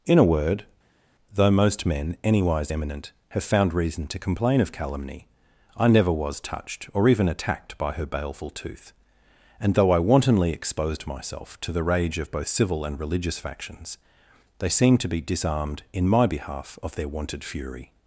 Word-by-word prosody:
In 170 - +7
a 160 - +10
word, 80 -4 +1 0.7
though 100 0 +5
most 100 0 +3
men, 80 +1 -2
anywise 90 -9 +2
eminent, 75 -2 -6 0.2
have - - -3
found 100 -5 +3
reason 85 -2 -2
to 95 - -7
complain 115 +9 +1
of 115 - +1
Calumny, 70 -3 -9 0.5
I 115 - +3
never 110 -6 +7
was 75 -3 -3
touched, - - -9
or 100 +5 +3
even 105 -8 +5
attacked, 80 - -5
by 75 -1 -3
her 75 0 -6
baleful 70 0 -7
tooth; - - -12 0.7
and 100 -2 +2
though 100 -3 +6
I 85 - +5
wantonly 115 -3 +5
exposed 80 0 -4
myself - - -9
to - - -5
the 85 -1 -2
rage 85 -1 0
of 80 - -7
both - - -4
civil 75 - +1
and 75 -2 -6
religious 85 +2 -3
factions, - - -10 0.6
they - - -3
seemed 125 -1 +6
to - - -2
be 85 -1 -3
disarmed 75 0 -3
in 90 -2 0
my 120 +4 +6
behalf 80 -9 -6
of - - -8
their 75 - -5
wonted 75 0 -8
fury. 65 -2 -10
85 Hz, 175 wpm, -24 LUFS, 75-100 Hz, 0.7 s, a